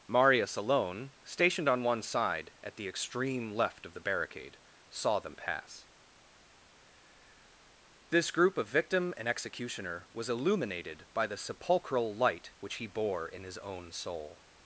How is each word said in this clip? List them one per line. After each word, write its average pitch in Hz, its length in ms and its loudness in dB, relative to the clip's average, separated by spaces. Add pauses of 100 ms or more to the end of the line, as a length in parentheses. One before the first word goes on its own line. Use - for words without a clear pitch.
Marius 123 480 6
alone, 107 560 0 (120)
stationed 175 460 2
on 123 140 4
one 120 180 2
side, 92 500 0 (120)
at - 120 -10
the 101 120 -6
extreme 120 640 -4
left 104 320 0
of 82 80 -12
the - 60 -10
barricade, 78 580 -4 (320)
saw 107 300 0
them 78 160 -8
pass. - 520 -8 (2250)
This 165 220 4
group 180 260 6
of 123 100 0
victim 180 480 2
and 113 120 -4
executioner 104 840 -4
was 113 180 -6
illuminated 117 840 -2
by 110 140 0
the 101 100 -6
sepulchral 123 760 0
light 104 460 0
which - 160 -8
he 117 120 -6
bore 101 400 0
in 90 160 -10
his 92 160 -10
own 90 320 -10
soul. 80 520 -8 (220)